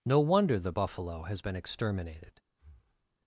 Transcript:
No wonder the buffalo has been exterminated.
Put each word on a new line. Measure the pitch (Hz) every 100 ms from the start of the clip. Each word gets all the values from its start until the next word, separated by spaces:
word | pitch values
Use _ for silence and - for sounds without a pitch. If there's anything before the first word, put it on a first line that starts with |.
No | 120 143
wonder | 151 196 196 104
the | 90
buffalo | 87 95 - 85 82
has | 82 101
been | 101 90
exterminated. | - - 110 95 85 80 - _ _ _ - - _ _ _ _